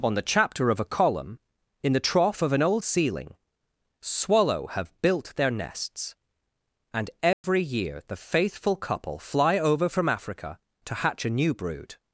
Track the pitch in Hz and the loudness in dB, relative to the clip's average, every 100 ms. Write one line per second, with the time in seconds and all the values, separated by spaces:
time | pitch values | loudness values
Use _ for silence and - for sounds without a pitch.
0 | 117 101 - 208 220 - 127 107 - - | 2 0 0 0 0 2 2 2 -2 2
1 | 175 87 71 117 _ _ _ _ 139 131 | 2 2 -8 -14 _ _ _ _ 0 0
2 | - 180 180 - 156 139 160 220 - 175 | 2 2 2 2 0 2 2 0 0 0
3 | 147 78 65 - _ _ _ _ _ _ | 0 -2 -10 -18 _ _ _ _ _ _
4 | - - - 220 180 85 69 - 87 _ | -8 -6 2 4 4 0 -4 -6 -6 _
5 | 175 175 - - 135 113 78 - - - | 0 0 -4 -2 0 0 -6 -8 -12 -10
6 | - - _ _ _ _ _ _ _ 113 | -14 -14 _ _ _ _ _ _ _ -6
7 | 107 _ 170 185 - 185 160 120 85 73 | -6 _ 0 0 0 0 0 -2 -2 -6
8 | - 98 - 165 196 - - 185 - 104 | -10 -12 0 0 0 0 -2 -2 -2 -6
9 | - 73 - 143 151 190 156 151 175 - | -4 -10 -4 2 2 4 2 2 2 0
10 | 165 113 - 98 76 78 _ _ - - | 0 -2 -6 -10 -10 -12 _ _ -12 -2
11 | 165 - 117 117 160 120 90 71 69 - | -2 -2 -2 2 2 0 -4 -6 -12 -20
12 | _ | _